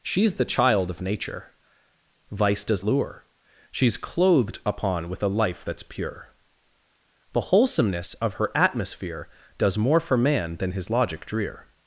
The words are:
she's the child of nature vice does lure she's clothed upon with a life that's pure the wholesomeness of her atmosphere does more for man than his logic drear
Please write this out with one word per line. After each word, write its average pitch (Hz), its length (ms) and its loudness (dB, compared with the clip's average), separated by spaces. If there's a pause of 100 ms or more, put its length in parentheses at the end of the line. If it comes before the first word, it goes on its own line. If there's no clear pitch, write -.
she's 202 340 0
the - 100 0
child 110 440 2
of 87 120 -8
nature - 520 -6 (760)
vice 101 320 2
does 98 220 0
lure 117 420 -2 (460)
she's 120 240 2
clothed 165 680 2
upon 92 440 -2
with 90 160 -4
a 98 100 0
life 101 300 -2
that's - 180 -6
pure - 460 -8 (1040)
the - 180 -2
wholesomeness 120 640 2
of 113 200 -2
her - 220 -2
atmosphere 92 720 -2 (280)
does 98 200 2
more 131 220 4
for 139 180 0
man 117 380 0
than 90 160 -2
his 92 180 -6
logic 107 360 -2
drear - 480 -6 (140)